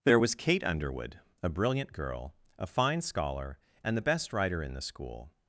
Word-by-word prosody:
There 120 - +9
was 115 0 +5
Kate 165 +10 +3
Underwood, 75 -7 -3 0.2
a 90 - 0
brilliant 125 - +1
girl, 65 -1 -7 0.2
a - - -4
fine 140 +6 +2
scholar, 70 - -3 0.3
and 110 +1 +1
the - - -3
best 150 +5 +2
writer 95 -6 +1
in 70 -3 -7
the 65 - -9
school. 65 +6 -9
90 Hz, 185 wpm, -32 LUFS, -, 0.3 s, There